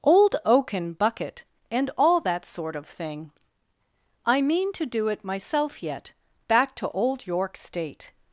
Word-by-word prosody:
'Old 385 +8 +8
oaken 210 -8 +3
bucket' 220 - -2 0.3
and 260 +4 0
all 335 +5 +6
that 175 - -2
sort 160 -2 -7
of 150 0 -8
thing. 155 -2 -9 0.9
I 245 +4 +4
mean 350 +8 +1
to 330 - -2
do 220 -4 -1
it 210 -1 -4
myself 290 +11 -2
yet, - - -7 0.3
back 250 +4 +4
to - - -3
old 250 +4 -1
York 185 +2 -2
state." 165 -5 -8
230 Hz, 150 wpm, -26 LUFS, 175-285 Hz, 0.9 s, Old